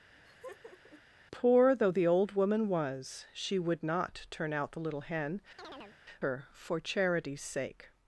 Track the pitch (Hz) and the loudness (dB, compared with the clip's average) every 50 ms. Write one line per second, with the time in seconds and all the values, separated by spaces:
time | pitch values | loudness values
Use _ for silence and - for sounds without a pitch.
0 | _ - - - - - - - - 523 - - - 453 - _ _ - - - | _ -20 -20 -20 -20 -20 -20 -20 -18 -18 -18 -18 -20 -20 -20 _ _ -20 -20 -20
1 | _ _ _ _ - _ - - - 247 247 247 254 262 269 226 220 190 170 190 | _ _ _ _ -20 _ -8 2 4 6 8 8 8 8 6 4 2 2 4 4
2 | 170 170 175 180 202 202 208 196 190 196 214 220 220 202 185 165 151 131 135 135 | 4 6 6 4 4 2 2 0 2 2 2 0 0 0 0 0 0 -2 -4 -8
3 | 131 - - - - - _ - - - 202 190 170 170 170 156 - 156 160 180 | -10 -14 -14 -16 -18 -16 _ -10 -6 -4 -2 -2 0 -2 -2 -2 -2 -2 -2 -2
4 | 175 - - - - - - - 170 156 151 147 143 - - 165 160 160 147 143 | -2 -4 -6 -14 -14 -14 -8 -6 -6 -4 -2 -4 -4 -4 -6 -8 -6 -6 -6 -6
5 | 139 - 170 160 147 143 175 202 _ - - - - 311 - 370 226 202 - _ | -8 -6 -4 -4 -4 -4 -6 -8 _ -16 -20 -16 -16 -16 -14 -16 -18 -18 -20 _
6 | _ - - - - 139 127 131 139 - - - - - 180 165 - - - 208 | _ -20 -10 -4 -4 -4 -4 -4 -10 -18 -20 -20 -8 -6 -6 -6 -6 -4 -2 0
7 | 190 180 175 165 156 143 139 139 - - - 143 131 - - _ - - _ _ | 0 2 0 -2 -2 -6 -10 -10 -12 -8 -6 -6 -6 -6 -10 _ -20 -20 _ _
8 | _ | _